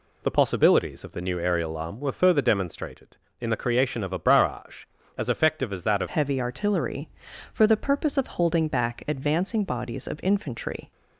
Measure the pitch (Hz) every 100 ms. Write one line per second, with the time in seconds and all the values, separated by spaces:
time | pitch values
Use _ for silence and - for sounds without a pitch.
0 | _ _ 135 - 131 113 165 160 80 69
1 | - 90 90 87 87 85 82 78 82 107
2 | 139 - 185 156 120 101 90 - 73 -
3 | - _ _ _ 117 113 127 120 135 120
4 | 95 90 - 135 87 67 - - - _
5 | _ - 120 113 156 - 113 95 107 101
6 | 90 - 139 135 123 - 208 196 127 -
7 | - - - - - - 214 214 - 277
8 | 302 277 254 - 170 165 156 135 120 -
9 | - 139 147 156 196 220 196 120 113 117
10 | - 156 185 202 - 117 - - - _
11 | _